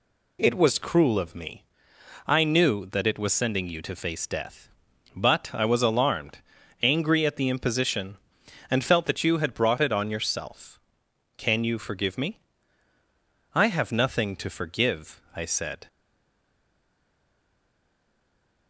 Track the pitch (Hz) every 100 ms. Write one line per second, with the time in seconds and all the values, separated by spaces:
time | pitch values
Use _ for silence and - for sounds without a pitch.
0 | _ _ _ - - 196 156 - - 170
1 | 147 107 82 87 78 - _ _ _ _
2 | - - - 151 156 160 165 104 95 101
3 | 104 107 101 - 120 98 90 80 - 92
4 | 87 80 - 82 - - - _ _ _
5 | _ 92 113 160 - - 110 120 120 113
6 | 139 87 71 - _ _ - _ 120 156
7 | 156 160 151 147 131 127 131 117 127 107
8 | 95 101 _ _ - - - 127 - 175
9 | - - 165 165 147 117 113 123 147 104
10 | 104 107 - - 80 - - - _ _
11 | _ _ _ - - 110 117 113 - 98
12 | 98 107 151 - _ _ _ _ _ _
13 | _ _ _ _ _ 156 220 165 117 113
14 | 131 - 104 95 98 - 85 - 123 82
15 | 80 - _ - 82 - 80 71 - _
16 | _ _ _ _ _ _ _ _ _ _
17 | _ _ _ _ _ _ _ _ _ _
18 | _ _ _ _ _ _